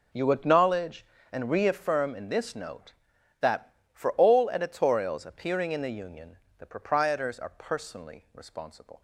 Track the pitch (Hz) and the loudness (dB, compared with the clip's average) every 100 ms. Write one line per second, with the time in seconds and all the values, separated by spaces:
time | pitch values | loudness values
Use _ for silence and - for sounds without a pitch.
0 | _ 123 131 139 147 160 185 180 165 - | _ -2 2 2 6 6 6 0 -4 -12
1 | _ _ _ 127 120 170 202 - - 151 | _ _ _ -6 -2 2 2 0 -2 0
2 | 143 104 101 190 226 - 85 - - _ | 0 -6 -4 -4 -4 -10 -10 -12 -18 _
3 | _ _ _ _ 131 110 - _ _ _ | _ _ _ _ 0 0 -6 _ _ _
4 | 135 - 190 247 233 - 175 - 143 117 | -4 6 8 8 4 -2 -4 2 2 2
5 | 92 76 87 - 165 185 170 151 135 110 | 0 -6 -10 -8 -4 -2 -2 -4 -4 -6
6 | 92 80 85 90 _ _ - 107 - 147 | -10 -14 -16 -20 _ _ -14 -14 0 2
7 | 151 143 131 117 - _ - 156 - 95 | 2 0 -4 -6 -12 _ -6 -6 -6 -14
8 | 80 78 _ - - - 80 - - - | -16 -18 _ -20 -14 -12 -12 -16 -20 -20